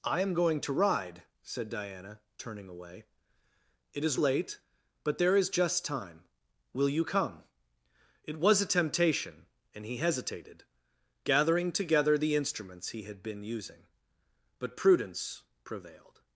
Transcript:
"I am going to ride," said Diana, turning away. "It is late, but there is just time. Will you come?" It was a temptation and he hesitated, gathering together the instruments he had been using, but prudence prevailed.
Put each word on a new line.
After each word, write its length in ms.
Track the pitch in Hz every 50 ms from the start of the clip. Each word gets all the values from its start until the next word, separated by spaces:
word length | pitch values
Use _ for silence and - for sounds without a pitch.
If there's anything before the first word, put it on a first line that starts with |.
| -
"I 180 | 120 131 170
am 120 | 196 196 180
going 280 | 175 175 165 156 147
to 120 | - - 135
ride," 500 | 151 196 202 165 110 95 90 85 - - _ _ _ _
said 260 | - - 127 113 110
Diana, 520 | 113 107 104 101 95 92 90 98 107 - _ _ _ -
turning 280 | - 120 107 104 98
away. 360 | 92 90 87 90 87 87 104 107 _ _ _ _ _ _ _ _ _ _ _ _ _ _ _ _ _ -
"It 100 | 147 147
is 140 | 160 131
late, 440 | 170 151 139 131 143 - - - - _ _ _ _ _ _ _ _ _
but 140 | 151 147
there 180 | - 175 180 190
is 140 | 202 190 190
just 360 | - 180 180 160 - - -
time. 380 | - 147 123 98 87 80 82 - _ _ _ _ _ _ _ _ _
Will 160 | - 127 139
you 160 | 143 143 160 160
come?" 400 | - - 196 165 113 85 - - _ _ _ _ _ _ _ _ _ _ _ _ _ _ _ _
It 160 | - 156 160
was 220 | 156 202 214 175
a 40 | 202
temptation 800 | - - 180 165 147 - - 175 170 143 - - 87 78 76 - _ _ _ _ _ _
and 120 | 104 107
he 120 | 110 123
hesitated, 680 | 117 156 170 151 127 110 - 107 87 76 - - - - _ _ _ _ _ _ _ _ _ _ _ _
gathering 480 | - 135 139 151 156 165 175 175 180
together 460 | - - 196 156 156 151 143 151 151
the 180 | 147 151 156 147
instruments 540 | 147 143 - - - 101 92 92 87 - -
he 140 | - 110 95
had 180 | 101 104 95
been 220 | 95 110 104 104 101
using, 420 | 107 117 110 95 - 80 85 92 _ _ _ _ _ _ _ _ _ _ _ _ _ _
but 200 | _ 127 120 -
prudence 680 | - - 190 185 143 110 95 87 - - - - - _ _ _ _ _
prevailed. 560 | - 113 101 87 85 80 71 - - _ _ _ _ _